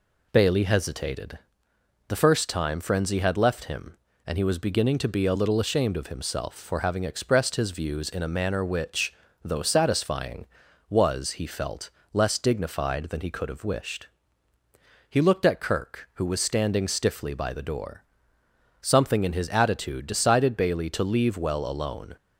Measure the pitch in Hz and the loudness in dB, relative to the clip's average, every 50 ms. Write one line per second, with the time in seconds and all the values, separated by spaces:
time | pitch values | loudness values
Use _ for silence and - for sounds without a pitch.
0 | _ _ _ _ _ _ - 110 101 90 90 98 101 92 95 98 - - - - | _ _ _ _ _ _ 4 6 6 6 4 2 2 2 2 2 0 -2 -8 -6
1 | - 71 67 - - 71 - - _ _ _ _ _ _ _ _ _ _ _ _ | -6 -6 -6 -8 -10 -14 -14 -18 _ _ _ _ _ _ _ _ _ _ _ _
2 | _ _ 104 - - 156 160 - - - - 95 82 76 78 - - - 101 98 | _ _ 0 4 6 6 6 4 0 -2 -2 -2 0 0 -2 -4 0 0 0 2
3 | 98 95 101 95 92 92 87 101 110 123 - - - - 76 57 50 - - _ | 2 0 0 2 2 2 2 4 2 2 2 0 -8 -8 -8 -8 -8 -14 -20 _
4 | _ _ _ _ _ - 82 92 98 95 92 85 - 104 90 113 110 127 143 139 | _ _ _ _ _ -4 -2 0 0 0 0 0 -2 0 0 2 2 2 0 0
5 | - 120 98 101 95 95 92 95 101 104 107 110 107 - - 151 131 110 90 82 | -2 -2 0 2 2 2 2 2 2 2 2 2 0 0 0 0 0 0 -2 -4
6 | 73 - 71 67 - - - - 58 - - - - - - 80 78 90 90 92 | -6 -6 -10 -8 -6 -6 -4 -4 -6 -6 -10 -14 -8 -6 -4 -2 0 -2 -2 -2
7 | 92 85 - - - - 131 127 131 - - - 117 98 87 - 80 76 73 76 | -6 -6 -6 -10 -2 2 2 2 2 2 -2 -2 -2 -2 -2 -4 -4 -4 -4 -4
8 | 78 - - 90 85 80 85 90 90 95 98 98 95 90 90 87 78 - - - | -6 -6 -4 -4 -4 -2 -2 -2 0 0 0 -2 -2 -2 -2 -2 -4 -4 -4 -6
9 | - - _ _ _ _ _ _ - 82 82 73 71 - - 156 160 143 101 - | -6 -6 _ _ _ _ _ _ -6 -4 -4 -2 -2 2 4 4 4 4 0 -2
10 | - - 76 65 64 62 60 - - _ _ - _ _ _ _ _ _ 101 110 | -2 -4 -4 -4 -4 -8 -10 -14 -16 _ _ -20 _ _ _ _ _ _ 4 4
11 | 101 78 65 65 67 - - - 82 - - - 69 67 53 - - - _ _ | 4 4 2 -2 -6 -8 -6 -6 -8 -8 -6 -8 -8 -8 -8 -10 -14 -18 _ _
12 | _ _ - 101 107 107 - - - 127 120 107 90 80 - - 71 69 67 71 | _ _ 2 2 2 2 0 0 2 0 2 2 -2 -4 -2 -2 -2 -2 -2 -4
13 | 80 82 - 82 87 87 - - - 69 69 73 - 107 - - - - - - | -4 -6 -6 -6 -6 -6 -6 -6 -6 -8 -8 -8 -6 -4 -4 -4 -6 -10 -10 -10
14 | - - _ _ _ _ _ _ _ _ _ _ _ _ _ _ _ _ _ _ | -12 -18 _ _ _ _ _ _ _ _ _ _ _ _ _ _ _ _ _ _
15 | _ _ - 135 160 180 185 185 - 170 104 - - - 101 71 - _ - - | _ _ 0 4 4 4 4 4 4 2 2 2 -2 0 0 0 -2 _ -18 -20
16 | - _ _ - 92 90 92 92 - - - 110 107 107 101 101 95 95 - - | -20 _ _ -4 -2 0 0 0 0 0 2 2 2 2 2 2 0 0 -2 0
17 | - 104 - - - 73 71 69 76 64 65 - 73 - 76 62 50 50 50 - | 0 0 0 0 -8 -8 -4 -4 -4 -4 -4 -6 -6 -6 -6 -6 -8 -10 -14 -18
18 | _ _ _ _ _ _ _ _ _ _ _ _ _ _ _ _ - - - 135 | _ _ _ _ _ _ _ _ _ _ _ _ _ _ _ _ 0 4 4 4
19 | 139 - 120 107 95 90 87 90 87 - - 110 117 113 95 - - - 67 65 | 6 4 2 2 2 0 0 0 -2 0 2 2 4 4 2 -2 -4 -6 -6 -8
20 | 69 - 104 - - 113 117 127 135 131 113 - 92 90 85 82 82 80 - - | -6 -6 -4 2 4 4 6 6 4 2 2 0 0 0 0 -2 -2 -4 -2 -2
21 | 98 95 107 120 120 120 104 90 82 78 76 76 71 64 69 73 73 71 120 - | 0 2 2 2 2 2 0 0 -2 -2 -2 -2 -4 -4 -4 -4 -4 -6 -6 -10
22 | 52 50 - _ _ _ _ | -12 -16 -18 _ _ _ _